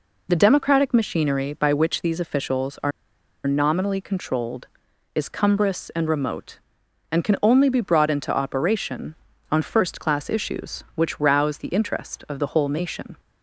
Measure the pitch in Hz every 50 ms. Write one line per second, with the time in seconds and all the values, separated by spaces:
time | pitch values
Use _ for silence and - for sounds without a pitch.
0 | _ _ _ _ _ - 180 160 202 208 262 294 - - 285 269 285 - - 226
1 | 220 - - 165 151 147 139 135 135 143 147 _ 147 147 143 143 160 160 - -
2 | - 170 165 165 170 _ - 143 - - 135 131 131 139 - - - 143 - _
3 | _ _ _ _ _ _ _ _ - 139 139 143 147 147 160 180 190 202 196 196
4 | - - 196 180 - - 135 123 120 117 135 127 - _ _ _ _ _ _ _
5 | _ _ _ 156 143 - - - - 202 202 196 208 196 185 - - - - 170
6 | 165 156 160 147 135 120 82 82 _ - - _ _ _ _ _ _ _ _ _
7 | _ _ 160 170 - - 202 - - 220 254 262 285 277 240 247 208 - 175 156
8 | 151 151 151 147 - - - - 135 - - 135 143 185 220 202 - - 131 -
9 | 135 151 160 _ _ _ _ _ _ _ 151 156 156 - - 220 185 - - -
10 | - 160 147 143 - - - 220 - - - - - - - - - _ _ -
11 | 165 160 - - 147 143 139 143 147 151 147 - - - - 208 214 - - -
12 | - - - _ - - 143 135 143 143 - 156 143 139 143 151 175 - - -
13 | - - - _ _ _ _ _